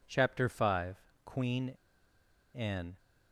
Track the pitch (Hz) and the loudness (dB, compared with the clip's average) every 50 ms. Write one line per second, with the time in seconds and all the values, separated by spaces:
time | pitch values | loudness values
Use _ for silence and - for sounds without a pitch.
0 | _ - - 139 131 - - - 127 117 - - 117 104 95 90 87 90 92 - | _ -2 2 2 2 2 4 0 0 0 2 2 2 4 4 2 -2 -4 -8 -12
1 | - - _ _ _ - - 131 127 123 123 127 131 127 131 _ _ _ _ _ | -18 -20 _ _ _ -8 -4 -2 -2 0 0 -2 -2 -4 -8 _ _ _ _ _
2 | _ _ _ _ _ _ _ _ _ _ - 123 113 104 98 92 87 87 92 - | _ _ _ _ _ _ _ _ _ _ -8 -4 -2 -2 -2 -2 -4 -6 -10 -14
3 | _ _ _ _ _ _ | _ _ _ _ _ _